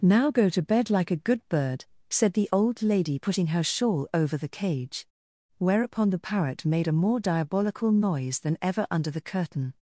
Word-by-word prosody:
"Now 225 +11 +6
go 235 -8 +4
to 180 +1 0
bed 220 +7 +2
like 190 -4 +1
a - - +3
good 230 +9 -1
bird," 135 -5 -2 0.2
said 215 -5 +3
the 205 0 0
old 220 +5 +2
lady 185 -10 +1
putting 190 +2 -1
her 165 +1 0
shawl 190 - +1
over 155 -2 +1
the 150 +1 -6
cage, 145 -7 -5 0.5
whereupon 210 +2 +1
the 185 - -1
parrot 165 -10 -3
made 165 +1 +1
a 160 - +1
more 200 +10 +2
diabolical 200 +4 0
noise 160 -12 +1
than 155 +1 -2
ever 190 +3 -1
under 155 -2 -1
the 160 +2 -6
curtain. 145 -8 -5
185 Hz, 185 wpm, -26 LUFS, 155-210 Hz, 0.5 s, Now